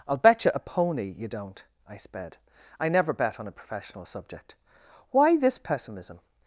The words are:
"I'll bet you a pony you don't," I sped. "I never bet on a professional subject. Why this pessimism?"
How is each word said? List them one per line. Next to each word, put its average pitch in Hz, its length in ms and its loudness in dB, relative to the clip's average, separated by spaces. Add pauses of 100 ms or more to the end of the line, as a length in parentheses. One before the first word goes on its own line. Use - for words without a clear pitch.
"I'll 139 100 0
bet 226 280 6
you 160 100 6
a 127 60 -4
pony 143 560 -2
you 107 120 -8
don't," 101 360 -10 (220)
I 101 100 -16
sped. 92 420 -12 (400)
"I 160 100 -2
never 165 240 2
bet 113 280 -2
on 107 80 -10
a 90 40 -12
professional - 540 -12
subject. - 520 -14 (540)
Why 302 260 4
this 262 220 2
pessimism?" 104 640 -6 (260)